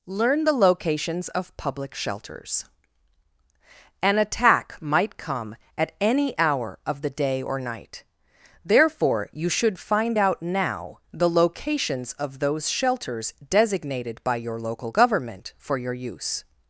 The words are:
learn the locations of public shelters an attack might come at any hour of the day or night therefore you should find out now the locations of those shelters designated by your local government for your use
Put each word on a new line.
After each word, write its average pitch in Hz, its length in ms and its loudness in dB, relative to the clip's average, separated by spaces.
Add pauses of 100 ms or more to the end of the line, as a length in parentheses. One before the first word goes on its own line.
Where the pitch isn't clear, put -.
learn 240 380 0
the 302 80 4
locations 180 760 2
of - 280 -6
public 139 360 -6
shelters - 720 -8 (1400)
an 202 160 2
attack 214 640 2
might 160 340 0
come 113 400 -6 (220)
at 160 140 0 (100)
any 262 380 0
hour 135 480 0
of 143 160 -4
the 143 80 -2
day 135 320 -2
or 135 160 -4
night 120 440 -8 (640)
therefore 165 680 4
you 156 160 -4
should 202 300 0
find 220 420 0
out 196 240 2
now 160 600 -4 (120)
the 170 160 2
locations 170 840 0
of 139 260 -8
those 147 320 0
shelters 240 600 -2 (160)
designated 147 760 2
by 123 140 0
your 117 240 -6
local 113 320 -6
government 185 640 0
for - 220 -4
your 123 160 -4
use 123 500 -8 (260)